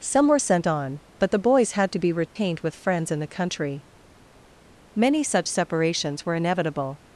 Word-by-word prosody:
Some 280 +1 +4
were 295 -1 +6
sent 185 -9 +2
on, 145 -4 -2 0.2
but 195 -1 +2
the 215 -1 0
boys 245 -5 +5
had 195 -1 +1
to 195 - -3
be 175 -1 +1
retained 170 +1 -3
with 160 -2 -3
friends 175 -3 -2
in 160 - -2
the 155 - -5
country. 150 -5 -5 1.1
Many 275 +7 +3
such 185 - +1
separations 160 -3 -1
were 170 -1 -2
inevitable. 160 -5 -2
175 Hz, 175 wpm, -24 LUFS, 160-195 Hz, 1.1 s, were